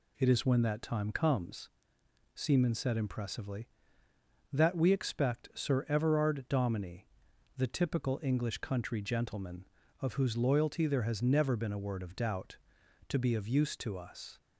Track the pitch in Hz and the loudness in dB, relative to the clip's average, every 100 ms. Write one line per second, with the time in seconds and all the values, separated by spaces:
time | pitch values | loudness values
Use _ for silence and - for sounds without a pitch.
0 | _ _ 127 123 131 123 117 107 - 113 | _ _ 4 4 4 2 2 -2 -4 -2
1 | 104 - 160 120 90 - - _ _ _ | -2 0 2 2 -2 -12 -18 _ _ _
2 | _ _ _ - - 135 123 113 131 113 | _ _ _ -8 2 4 4 0 -2 -2
3 | 107 - 101 - 101 101 117 _ _ _ | -2 -6 -8 -8 -8 -8 -10 _ _ _
4 | _ _ _ _ _ 139 160 180 175 190 | _ _ _ _ _ 2 2 4 4 4
5 | - - 135 117 - - - 131 - 151 | -2 -2 -2 -2 -12 -10 0 0 2 0
6 | 160 156 151 147 123 135 123 110 92 90 | 2 2 2 0 0 2 2 0 -4 -10
7 | _ _ _ _ _ - 127 - 175 160 | _ _ _ _ _ -4 -4 0 -2 0
8 | - 131 139 127 123 - - 127 - 110 | -2 -2 0 0 0 -4 -2 -2 -2 -4
9 | 101 117 117 104 90 87 - _ _ _ | -2 -2 -2 -4 -8 -10 -14 _ _ _
10 | 131 - 131 113 123 143 156 - 156 139 | -4 0 0 2 2 2 2 0 0 2
11 | 113 107 123 143 139 117 110 101 101 95 | 0 0 2 4 2 0 0 -2 -4 -6
12 | 90 - 117 95 - - _ _ _ _ | -8 -4 -2 -2 -6 -18 _ _ _ _
13 | - 135 123 113 101 135 151 - 120 95 | -4 0 0 0 0 2 0 -2 -6 -6
14 | 92 - - - _ | -10 -14 -18 -18 _